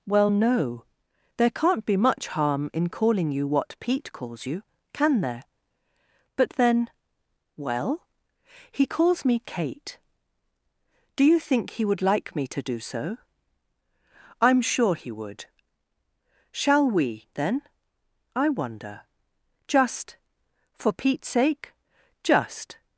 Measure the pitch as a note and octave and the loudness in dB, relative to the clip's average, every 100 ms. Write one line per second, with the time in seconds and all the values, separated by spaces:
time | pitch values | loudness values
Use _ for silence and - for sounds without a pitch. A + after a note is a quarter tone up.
0 | - G#3 G#3 G3+ A3+ B3 C3 A#2+ _ _ | 2 2 4 4 2 2 -2 -6 _ _
1 | _ _ _ - A#3 - E4 D#4+ - F#3+ | _ _ _ 0 0 2 0 2 0 2
2 | B3 - - E3 D3 C#3+ D3 E3 F3 - | 2 0 -6 -2 0 0 -2 -2 -4 0
3 | A3 G#3 D#3 C#3 C#3+ C#3+ - - - C4 | 0 2 0 -2 0 -2 -2 -10 -4 -4
4 | - - A#2+ A#2 B2+ F3 - _ _ - | -6 -12 -10 -8 -8 -8 -10 _ _ -2
5 | D#4 B3 C#3 A#2+ - _ _ _ _ _ | 2 2 0 -6 -14 _ _ _ _ _
6 | _ _ _ - B3+ - A#3+ A#3 A#3 _ | _ _ _ -2 -2 2 2 2 -2 _
7 | _ _ _ _ _ - C#3 A#2+ D3+ D#4+ | _ _ _ _ _ -10 -4 -2 -2 -4
8 | _ _ _ _ _ - - - C#4 - | _ _ _ _ _ -20 -16 -2 -2 2
9 | E4+ F4+ C4 A#3 - - D3 - - - | 2 2 0 0 -2 -6 -6 -6 -16 -20
10 | _ _ _ _ _ _ _ _ _ _ | _ _ _ _ _ _ _ _ _ _
11 | _ - C#4 E4 - B3 G3 - G#3 F#3+ | _ 2 4 4 2 0 0 -4 -2 2
12 | F#3+ G3+ - D#3 C3 - C3 A#2 - A#2 | 2 0 -2 -6 -4 -6 -4 -6 -6 -6
13 | C#3+ A3+ _ _ _ _ _ _ _ _ | -6 -8 _ _ _ _ _ _ _ _
14 | _ - - - A#3+ B3+ A#3 - A3+ E3 | _ -20 -20 0 2 2 0 0 0 0
15 | C3+ G#2+ G#2 G2+ - _ _ _ _ _ | -6 -10 -10 -12 -18 _ _ _ _ _
16 | _ _ _ _ _ - - C#4+ C#4 F#3+ | _ _ _ _ _ -4 2 4 4 2
17 | C3 A2 _ - D3+ C4 _ _ _ _ | 0 -4 _ -4 -2 -2 _ _ _ _
18 | _ _ _ B3+ D4+ A#3 B2 A2 G#2+ G#2 | _ _ _ -2 -2 -2 -6 -8 -14 -14
19 | _ _ _ _ _ _ - C#4 B3 - | _ _ _ _ _ _ 0 2 2 -4
20 | - - _ _ _ _ _ _ - - | -16 -20 _ _ _ _ _ _ -4 0
21 | C4+ C4 - A#3+ C#4+ D4+ - _ _ _ | -2 -2 -2 0 0 -2 -10 _ _ _
22 | _ _ - G#3+ A2+ - - - _ | _ _ 2 2 2 -12 -16 -18 _